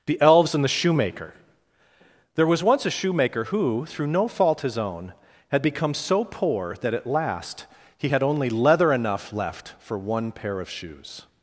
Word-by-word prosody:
The 150 - -1
Elves 160 +2 +7
and 145 - +1
the - - +3
Shoemaker 145 - 0 1.0
There 160 0 +4
was 170 +1 +2
once 250 +5 +4
a - - +1
shoemaker 130 -11 -1
who, 140 - -1
through 155 -2 -6
no 185 +8 +1
fault 165 -10 +1
his 130 -5 -4
own, 90 -4 -6 0.4
had 140 -1 +1
become 150 0 -1
so 185 +8 0
poor - - -3
that - - -2
at - - -4
last - - -4 0.3
he 145 - -3
had 135 -1 +1
only 140 -2 0
leather 150 +8 +4
enough 110 -6 -3
left - - -7
for 110 - -8
one 115 +3 -4
pair 105 -4 -7
of 90 - -11
shoes. 75 -6 -12
145 Hz, 180 wpm, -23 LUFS, 115-165 Hz, 1.0 s, Elves